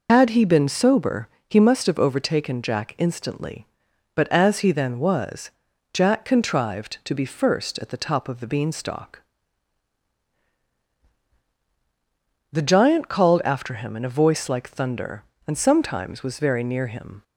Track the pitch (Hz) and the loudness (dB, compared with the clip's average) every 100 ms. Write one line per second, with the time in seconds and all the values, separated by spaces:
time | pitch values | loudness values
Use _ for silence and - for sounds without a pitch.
0 | - 240 247 233 202 160 143 - 247 269 | 6 6 6 4 4 4 2 2 2 4
1 | 107 107 113 _ _ 214 220 254 - 160 | 0 -6 -10 _ _ 6 6 4 0 2
2 | 139 131 - 156 147 123 117 107 107 - | 0 0 -2 -4 -2 -6 -4 -4 -6 -2
3 | 175 165 - - - - - _ _ _ | -2 -2 -10 -10 -12 -12 -18 _ _ _
4 | _ - 151 160 196 208 196 147 131 120 | _ -4 0 4 4 4 0 0 -2 -2
5 | 165 165 101 - - _ _ _ _ - | -2 -2 -4 -10 -16 _ _ _ _ 0
6 | 185 220 - 254 - 147 113 98 107 - | 2 2 0 0 2 -2 -2 -6 -10 -16
7 | - 139 135 - 262 107 - - - 127 | -8 -6 -6 -2 -2 -2 -6 -10 -10 -10
8 | - 143 - 123 117 143 151 151 - 78 | -4 -4 -4 -10 -4 -2 -2 -4 -8 -10
9 | - - _ _ _ _ _ _ _ _ | -14 -20 _ _ _ _ _ _ _ _
10 | _ _ _ _ _ _ _ _ _ _ | _ _ _ _ _ _ _ _ _ _
11 | _ _ _ _ _ _ _ _ _ _ | _ _ _ _ _ _ _ _ _ _
12 | _ _ _ _ _ 147 143 185 262 330 | _ _ _ _ _ -4 2 4 6 2
13 | - - 175 170 - 139 - 113 110 110 | -2 2 4 4 2 -4 -6 -10 -10 -8
14 | 127 127 156 156 - 127 - - 131 117 | -6 2 2 2 -4 -6 -6 -6 -6 -4
15 | 95 104 _ _ - 151 - 320 - 98 | -8 -12 _ _ -10 -2 2 2 0 -6
16 | 90 - 131 - 147 120 120 127 123 113 | -8 -8 -10 -4 -2 -2 -2 -4 -6 -8
17 | - 101 _ | -14 -18 _